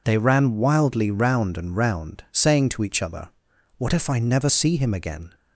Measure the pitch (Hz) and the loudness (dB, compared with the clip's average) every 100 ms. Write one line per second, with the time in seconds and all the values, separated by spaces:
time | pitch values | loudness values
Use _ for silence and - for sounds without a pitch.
0 | - 110 117 135 139 107 131 151 147 117 | 2 2 4 4 2 2 2 4 2 0
1 | 104 101 120 127 98 82 87 90 117 87 | -2 0 0 0 -2 -4 -6 -2 0 -2
2 | 78 - - - 156 147 135 - 101 - | -8 -14 -10 -2 2 2 2 -2 -4 -4
3 | 87 82 - _ _ _ _ _ 123 170 | -6 -8 -14 _ _ _ _ _ -2 0
4 | - 127 117 131 139 - 156 170 127 95 | 0 -2 2 2 2 0 0 0 0 -2
5 | 82 78 85 _ _ | -6 -10 -14 _ _